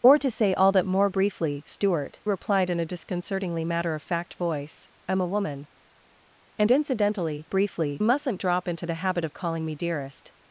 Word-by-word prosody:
"Or 270 +4 +10
to 275 -3 +1
say 210 -4 +2
all 190 +1 +6
that 190 -2 +4
more 195 +2 +3
briefly, 185 -7 -1
Stuart," 170 -8 -1
replied 195 -2 +1
in 170 -1 0
a 165 - 0
disconcertingly 175 0 -3
matter 170 0 0
of 155 - -6
fact 170 +1 -3
voice, 155 -4 -4 0.2
"I'm 190 0 +1
a 180 - +1
woman 155 -7 -3 0.9
and 210 +1 +4
incidentally 205 - +1
briefly 170 -7 -1
mustn't 245 -2 +2
drop 180 -1 0
into 170 0 -2
the 165 -1 -2
habit 180 -1 -1
of 155 - -4
calling 165 -3 -3
me 155 -1 -4
dearest." 145 -4 -4
180 Hz, 175 wpm, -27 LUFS, 165-200 Hz, 0.9 s, Or